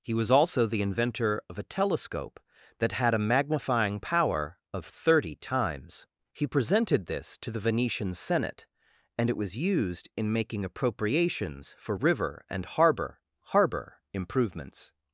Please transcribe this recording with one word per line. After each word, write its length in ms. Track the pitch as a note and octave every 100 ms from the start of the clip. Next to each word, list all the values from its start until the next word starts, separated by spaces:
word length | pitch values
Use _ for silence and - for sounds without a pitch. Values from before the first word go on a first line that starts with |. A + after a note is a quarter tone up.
He 120 | -
was 180 | A2 A2
also 340 | C3 E3 C3+
the 160 | A2+ G#2
inventor 600 | G2+ G2 A#2+ A2+ A2 G#2 -
of 100 | -
a 100 | -
telescope 720 | - G3+ E3+ - D#2 B1 - _ _ - _
that 140 | A2+
had 200 | - B2
a 140 | A2 G#2+
magnifying 720 | B2+ C#3+ D3+ - A#2+ G#2 G2+
power 580 | - E3+ C#3 D#2+ D2+ - _
of 120 | F#2+
thirty 500 | - - - D#3+ F#2+
times. 720 | D2 - C3 F#2+ C#2+ D#2 - - _ _
He 140 | - D3
presented 580 | C#3+ A2+ G#3 A#3 C3
this 320 | F2 D2+ - -
to 120 | -
the 80 | G#2+
Venetian 560 | G#2+ A2+ B2 - G2
senate, 500 | F2+ - E3+ - - - _ _ _ _ -
and 120 | A#2
it 80 | G#2
was 200 | G2+ G#2
used 520 | F3+ F#3 F#2+ F2 - -
in 160 | G#2+
making 320 | A2+ A2 G#2
appropriations 1080 | F#2+ - B2+ A2+ G#2+ D3 F3 - F2+ C#2 C#2 -
for 180 | -
river 520 | G2 D3 D3 D#2+ D2+ -
and 140 | F#2+
harbor 560 | F2 - E3 C3+ C#2 - _ _ -
harbor 500 | G3 E3+ E2 G#1+ - _
improvements. 800 | G2 F2+ C3 A2+ E2 C2+ - - _ _